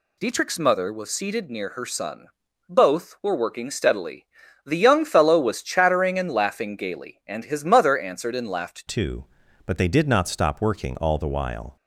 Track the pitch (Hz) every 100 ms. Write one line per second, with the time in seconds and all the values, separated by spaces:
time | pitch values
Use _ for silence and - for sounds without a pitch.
0 | _ _ 226 247 302 - 143 98 92 110
1 | 104 - 196 226 165 113 98 - 120 -
2 | 85 62 - _ _ _ _ 180 185 160
3 | - - 202 165 110 - 123 - - 107
4 | 82 67 _ _ - _ - 165 226 294
5 | 302 170 151 165 120 - - - 180 180
6 | 185 185 180 110 101 - 107 101 95 78
7 | 67 _ - 113 113 147 156 247 156 135
8 | 92 90 117 123 117 90 85 - - -
9 | 78 62 - _ _ _ - 95 90 127
10 | 151 110 87 - 82 73 107 101 67 62
11 | 80 78 78 69 64 57 57 -